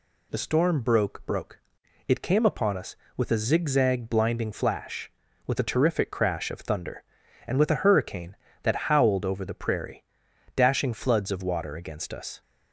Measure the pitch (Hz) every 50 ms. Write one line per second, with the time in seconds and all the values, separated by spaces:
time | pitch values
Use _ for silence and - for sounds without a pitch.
0 | _ _ _ _ _ _ - 110 - - 151 156 175 180 170 143 113 127 117 110
1 | 104 101 _ - - - 104 95 - _ - _ _ _ _ _ _ _ _ _
2 | _ - 131 - - - 175 214 240 196 - - 120 104 98 92 90 - - _
3 | _ _ _ - 123 - 117 107 110 117 151 170 175 147 131 135 131 127 127 123
4 | 117 113 117 110 110 113 120 113 113 110 104 - - 113 98 82 - - - -
5 | - - _ _ _ _ _ _ _ - 120 - 120 - - 123 139 165 - -
6 | 120 _ - - 113 95 87 80 - - - - - - 110 98 85 76 - -
7 | _ _ _ _ _ _ _ _ - - 117 135 151 - 156 - - 196 196 160
8 | - - - 92 85 87 - _ _ _ _ _ _ 117 101 - - - 151 151
9 | 131 110 98 95 90 95 98 98 98 92 92 _ - - 98 85 82 - - -
10 | _ _ _ _ _ _ _ _ _ - _ - 123 127 135 - - 127 113 -
11 | - 131 117 107 98 - 98 90 92 90 87 85 82 78 73 82 85 87 76 76
12 | - - - - - - - - _ _ _ _ _ _